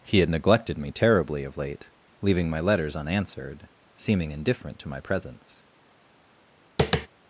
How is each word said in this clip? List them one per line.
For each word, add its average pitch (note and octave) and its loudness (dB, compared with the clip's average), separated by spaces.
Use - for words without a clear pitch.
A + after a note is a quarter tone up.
He - 4
had E2 4
neglected E2+ 2
me D2 -8
terribly D#2 2
of C#2 -10
late, C#2+ -8
leaving F2+ 2
my D#2+ -2
letters E2 0
unanswered, D2+ -6
seeming E2+ 0
indifferent D2+ -4
to - -12
my C2+ -8
presence. - -8